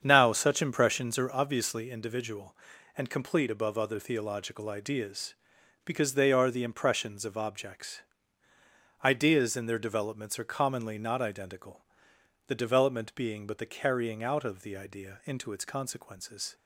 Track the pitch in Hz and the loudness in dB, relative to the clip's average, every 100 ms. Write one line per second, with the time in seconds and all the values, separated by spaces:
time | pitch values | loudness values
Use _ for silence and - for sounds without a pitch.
0 | 139 139 120 110 143 - 151 120 120 - | 10 10 10 6 2 2 -2 4 4 4
1 | 120 123 127 131 143 131 - 117 117 117 | -2 -2 -2 -2 0 0 -2 -6 -8 -8
2 | 113 123 113 104 101 _ - - - - | -6 -6 -6 -10 -12 _ -20 -20 -14 -8
3 | 131 143 127 170 127 104 110 107 107 107 | -4 -4 0 0 0 0 0 0 -2 -4
4 | - 117 107 101 - - 107 104 101 139 | -4 -4 -4 -6 -8 -10 -8 -8 -4 -4
5 | 101 98 - - _ _ _ _ - - | -4 -8 -10 -12 _ _ _ _ -8 -2
6 | 147 131 139 131 127 123 120 - 139 - | 0 4 6 6 4 0 -6 0 2 2
7 | 110 101 107 104 107 101 101 92 - - | -2 -8 -8 -4 -6 -8 -14 -14 -14 -14
8 | _ _ _ _ _ _ _ _ _ _ | _ _ _ _ _ _ _ _ _ _
9 | 135 123 151 156 120 127 113 113 107 107 | 2 4 6 6 4 0 -2 -2 0 -2
10 | 104 107 107 - 113 - 139 131 113 107 | -2 -6 -10 -8 -8 0 0 0 -6 -6
11 | 113 127 113 101 95 95 98 - _ _ | -4 -2 -2 -4 -12 -14 -16 -20 _ _
12 | _ _ _ _ _ 120 117 127 135 120 | _ _ _ _ _ -4 4 6 6 2
13 | 110 - 120 107 104 107 113 - 139 127 | -6 -4 -4 -4 -8 -8 -8 -2 0 0
14 | 117 110 117 147 135 95 104 95 98 98 | -2 -4 -2 -2 -4 -8 -12 -12 -12 -14
15 | 95 95 - 131 - 101 - 139 131 - | -14 -14 -10 -8 -8 -8 -6 -6 -6 -10
16 | - 95 - 101 - - | -16 -16 -14 -10 -12 -12